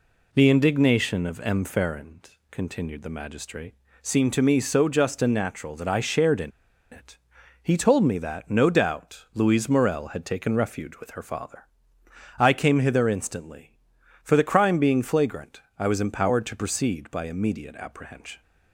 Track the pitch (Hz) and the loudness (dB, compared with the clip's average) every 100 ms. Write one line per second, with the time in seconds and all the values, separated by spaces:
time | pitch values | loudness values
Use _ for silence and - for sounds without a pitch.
0 | _ _ _ - 135 135 151 143 139 117 | _ _ _ 4 6 6 4 4 4 4
1 | - 98 87 82 - 98 92 117 87 76 | 0 -2 -4 -6 -2 -2 -2 -2 -2 -4
2 | 71 85 - _ _ - 87 - 85 73 | -14 -20 -20 _ _ -10 -8 -8 -10 -10
3 | 82 78 76 76 - 78 85 _ _ _ | -12 -12 -12 -14 -14 -14 -16 _ _ _
4 | - 139 127 135 135 143 120 139 156 147 | -2 0 2 2 2 2 2 2 2 2
5 | 139 - 123 113 92 - 78 76 87 104 | -2 0 0 0 -2 -8 -14 -8 -4 -2
6 | - - 160 120 73 _ _ _ _ - | -2 0 2 0 -4 _ _ _ _ -20
7 | - - _ _ - _ - 175 - 285 | -20 -20 _ _ -20 _ -2 2 4 4
8 | 160 92 80 78 - 107 151 165 90 76 | 4 0 -6 -10 -2 2 4 4 0 -4
9 | _ - _ 110 110 113 117 139 117 76 | _ -20 _ 0 2 2 2 2 2 -2
10 | 73 90 - 95 117 113 110 - 76 - | -8 -10 -6 -4 -2 -2 -2 -6 -14 -16
11 | - - - - - - _ _ _ _ | -16 -16 -10 -10 -10 -18 _ _ _ _
12 | _ - - - 127 131 151 143 135 123 | _ -20 -20 2 2 4 2 2 2 2
13 | 117 101 - 87 78 71 - _ _ _ | 0 -2 -4 -10 -12 -20 -20 _ _ _
14 | _ _ - 151 151 185 202 170 143 131 | _ _ 2 2 4 2 4 4 4 2
15 | 120 156 139 85 71 - _ - 101 101 | 0 0 0 -4 -18 -20 _ -4 -2 0
16 | 104 - 98 120 110 110 101 - 135 82 | -2 0 0 0 -2 -8 -6 -2 -2 -4
17 | 71 87 82 87 107 78 76 - - - | -8 -8 -8 -2 -2 -2 -10 -14 -16 -14
18 | - - - - _ _ _ | -18 -18 -20 -20 _ _ _